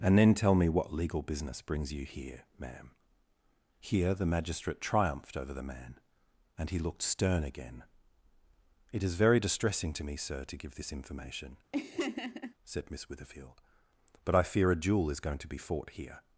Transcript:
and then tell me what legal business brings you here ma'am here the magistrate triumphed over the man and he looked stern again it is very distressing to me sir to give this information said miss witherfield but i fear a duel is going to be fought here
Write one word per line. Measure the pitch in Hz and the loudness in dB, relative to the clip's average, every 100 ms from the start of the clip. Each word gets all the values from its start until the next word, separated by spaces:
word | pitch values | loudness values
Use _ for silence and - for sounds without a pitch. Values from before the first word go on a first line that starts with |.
and | 92 98 | 8 8
then | 110 | 8
tell | 101 104 | 8 6
me | 92 85 | 6 6
what | 80 - | 2 0
legal | 76 82 78 | -4 -2 -2
business | 71 73 71 - | -4 -6 -6 -10
brings | - 76 71 | -6 -4 -4
you | 73 | -6
here | 67 73 65 64 _ _ | -8 -10 -12 -14 _ _
ma'am | 65 64 64 _ _ _ _ _ _ _ _ _ | -14 -14 -20 _ _ _ _ _ _ _ _ _
here | - 101 90 | 0 2 2
the | 95 | 2
magistrate | 87 85 82 80 - 78 | 2 2 -2 -6 -6 -6
triumphed | - 110 92 69 - - | 0 2 2 -2 -8 -10
over | 67 | -8
the | 67 | -8
man | 67 64 62 62 _ _ _ _ _ - | -8 -10 -14 -18 _ _ _ _ _ -8
and | 82 | -4
he | 92 | -2
looked | 82 - | -4 -4
stern | - - 95 90 | -6 0 2 2
again | 71 71 62 62 - _ _ _ _ _ _ _ _ _ _ | -2 -8 -14 -14 -18 _ _ _ _ _ _ _ _ _ _
it | 107 | -2
is | 95 | -2
very | 85 110 120 | 4 6 6
distressing | 101 - 110 - 80 | 4 0 0 0 -4
to | 76 | -4
me | 73 73 | -6 -6
sir | - 69 | -6 -8
to | 67 73 | -8 -10
give | 73 | -12
this | - 76 | -10 -10
information | 71 65 71 64 - 69 - _ 285 - - - - 247 - 247 _ | -10 -10 -12 -10 -12 -14 -18 _ -8 -6 -6 -4 -4 -10 -10 -14 _
said | - - - | -10 -10 -8
miss | 78 - | -12 -12
witherfield | 69 69 71 65 - _ _ _ _ _ - | -14 -14 -16 -18 -20 _ _ _ _ _ -8
but | - 90 | 4 4
i | |
fear | 90 104 92 | 4 4 6
a | 85 | 4
duel | 92 104 78 | 4 2 2
is | 71 | -2
going | 78 71 | -4 -6
to | 73 | -6
be | 71 | -10
fought | - 80 - | -6 -6 -6
here | - - - _ | -12 -14 -14 _